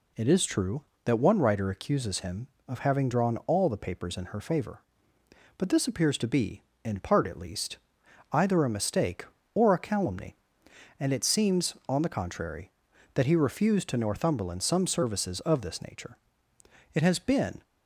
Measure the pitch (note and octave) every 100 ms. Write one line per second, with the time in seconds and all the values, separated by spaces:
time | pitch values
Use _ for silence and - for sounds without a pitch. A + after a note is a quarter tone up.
0 | _ - A2+ F#3 - - F#2 C3 _ _
1 | - A#2 D3+ G#3+ B2 G2+ G2 F#2+ - C#3+
2 | A2+ - F#2 F#2 B2 _ - B2+ C#3+ C#3
3 | C3+ A#2+ A#2 A#2 - E3+ F3+ G#2 - F2+
4 | F2+ F#2+ F#2 G#2 - E3 A2 - _ _
5 | _ _ _ - - - F#3+ D#4+ C#4 -
6 | D#3+ - A#2 D3 F#2+ F2+ _ _ A#2 G2+
7 | - G3+ G#2 - E2+ G2 - - _ _
8 | _ - _ C#3 F#3+ F3+ C3+ G#2 - F#3+
9 | G#2 F2+ - _ _ G3 A3+ F3 - G#3
10 | D#3+ F2+ - - _ _ _ - - _
11 | C#3 C3 - - G#3+ F#3 E3 - - C3+
12 | E3 - F2+ - E2 D#2+ - _ _ _
13 | _ - C3 E3 C#3 - G#3+ G3+ - B2
14 | G#2+ G2 E3+ C3+ F2+ F2+ - F3+ F#3 -
15 | B2+ G#2 - F2+ - D3+ F2 - - -
16 | - - _ _ _ _ - - _ D#3+
17 | E3+ F3 - C4+ C#3+ - _ _